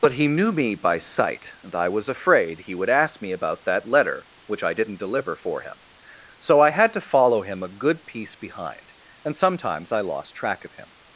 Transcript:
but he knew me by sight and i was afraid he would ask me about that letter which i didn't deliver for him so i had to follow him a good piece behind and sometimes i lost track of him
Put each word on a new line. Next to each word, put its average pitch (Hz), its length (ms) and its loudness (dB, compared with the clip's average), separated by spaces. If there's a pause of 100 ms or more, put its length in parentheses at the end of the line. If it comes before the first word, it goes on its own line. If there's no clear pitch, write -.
but 139 120 4
he 147 140 2
knew 175 240 2
me 135 220 0
by 87 240 0
sight - 640 -2
and 90 140 -12
i 87 120 0
was 104 220 -2
afraid 98 520 2
he 95 120 -10
would 92 160 -2
ask 147 320 2
me 98 100 -6
about 85 340 -4
that 95 220 0
letter 110 400 2 (200)
which 104 160 -4
i 87 100 0
didn't 104 240 -4
deliver 101 380 -6
for 76 260 -6
him - 220 -16 (560)
so 147 200 6
i 151 120 8
had 214 220 2
to - 80 -6
follow 120 420 4
him 95 180 -8
a 92 80 -8
good 127 380 -2
piece 110 280 -10
behind - 600 -12 (280)
and 151 140 -4
sometimes 110 540 -2
i 110 100 0
lost 76 320 -6
track 104 320 -6
of - 80 -18
him - 200 -20 (220)